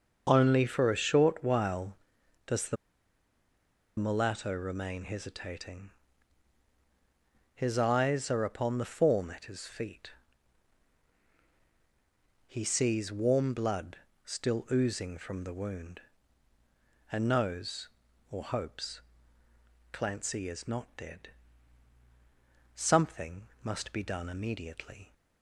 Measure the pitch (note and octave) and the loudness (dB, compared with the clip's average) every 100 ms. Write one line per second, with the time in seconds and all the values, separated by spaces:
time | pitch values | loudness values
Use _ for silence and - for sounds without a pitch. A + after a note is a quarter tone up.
0 | _ _ - C3 C3 C3 B2 - A#2+ G#2 | _ _ 6 8 8 6 4 2 2 2
1 | - D3 D#3 D#3+ B2 B2 G2+ F#2 F#2+ - | 4 6 6 4 0 2 2 -2 -6 -12
2 | _ _ _ _ - A#2 - - _ _ | _ _ _ _ -4 -4 -2 -6 _ _
3 | _ _ _ _ _ _ _ _ _ - | _ _ _ _ _ _ _ _ _ -4
4 | G#2 G#2+ A2+ G#2+ G#2 F#2 F#2 F#2+ F#2+ F#2 | 0 2 2 0 -4 -4 -4 -4 -4 -6
5 | F#2 G#2 G2 - F#2 F2 - F2+ G2 _ | -6 -8 -8 -10 -10 -10 -12 -14 -18 _
6 | _ _ _ _ _ _ _ _ _ _ | _ _ _ _ _ _ _ _ _ _
7 | _ _ _ _ _ - B2+ A#2 A#2 B2 | _ _ _ _ _ -2 0 4 4 6
8 | C3+ C#3+ - A#2+ G#2+ - A#2+ B2 A#2+ - | 4 2 0 0 0 0 -2 0 -4 4
9 | D#3+ G#2+ F2 E2+ - F#2+ - - A2 - | 6 6 0 -10 -14 -14 -14 -8 -10 -10
10 | - - _ _ _ _ _ _ _ _ | -20 -20 _ _ _ _ _ _ _ _
11 | _ _ _ _ _ _ _ _ _ _ | _ _ _ _ _ _ _ _ _ _
12 | _ _ _ _ _ B2 G#2+ - B2+ A2 | _ _ _ _ _ -6 -2 2 2 2
13 | G2 G#2 A#2 C3+ C3+ A#2+ A2+ F#2+ E2+ - | -2 0 4 4 4 0 0 0 -6 -16
14 | _ _ - - B2+ A2+ - B2+ B2+ G#2+ | _ _ -12 -4 0 0 2 2 2 0
15 | F#2 F2 - F#2+ F#2 F2+ G2+ F#2 E2+ F2 | -8 -8 -8 -6 -6 -6 -6 -6 -10 -16
16 | - _ _ _ _ _ _ _ _ _ | -20 _ _ _ _ _ _ _ _ _
17 | _ A2 A2+ B2+ G2+ F2 G2 - - _ | _ -2 2 4 2 -2 -8 -10 -14 _
18 | _ _ _ F#2+ - A#2+ D#2+ - - - | _ _ _ -8 -4 -4 -4 -8 -10 -12
19 | - _ _ _ _ _ _ _ _ - | -20 _ _ _ _ _ _ _ _ -4
20 | G#2+ G2+ - A2 F#2 E2+ - A#2 - - | -2 -2 -6 -6 -6 -8 -6 -6 -8 -14
21 | E2 E2 - - - _ _ - _ _ | -14 -14 -20 -20 -20 _ _ -20 _ _
22 | _ _ _ _ _ _ _ - - D#3+ | _ _ _ _ _ _ _ -6 4 4
23 | D#3+ - E2 F2+ G#2+ _ A2+ G2+ - A2 | 4 -4 -10 -10 -16 _ -6 -6 -6 -6
24 | G2 F#2 F2 F#2 A2 G2+ E2 D#2+ - - | -6 -6 -6 -6 -6 -6 -8 -14 -16 -18
25 | F#2+ _ _ _ | -20 _ _ _